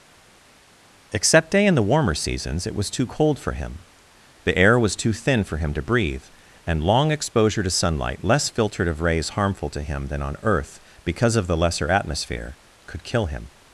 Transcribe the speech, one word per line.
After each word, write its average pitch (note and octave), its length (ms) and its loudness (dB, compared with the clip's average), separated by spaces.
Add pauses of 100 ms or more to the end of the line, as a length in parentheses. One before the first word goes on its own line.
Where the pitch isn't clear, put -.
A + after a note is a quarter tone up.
(1120)
Except D#3 380 4
day G3+ 140 4
in F#3+ 100 4
the A#2+ 80 4
warmer A2+ 300 2
seasons C2+ 540 -4
it - 80 -6
was G2+ 140 -2
too - 160 -2
cold D3+ 340 0
for - 140 -6
him. B1 260 -8 (640)
The F2 140 0
air G#2 240 6
was A2 180 2
too A2+ 160 -2
thin A2+ 320 0
for D#2 140 -6
him D2 160 -2
to D2+ 80 -4
breathe D#2 420 -2 (420)
and D#2 160 0
long B2 280 4
exposure A2 520 0
to F#2 60 0
sunlight D2 560 -2
less B2+ 240 2
filtered G2+ 400 0
of D#2+ 140 -4
rays E2 280 0
harmful G2 380 -2
to C#2+ 140 -8
him C#2 240 -6
than C#2+ 160 -6
on C#2 180 -6
Earth F#2+ 400 -2 (240)
because A2+ 320 0
of F#2 100 0
the E2+ 120 0
lesser E2 320 0
atmosphere C#2 680 -4 (300)
could - 180 -14
kill A2 220 -2
him. A#1+ 220 -8 (240)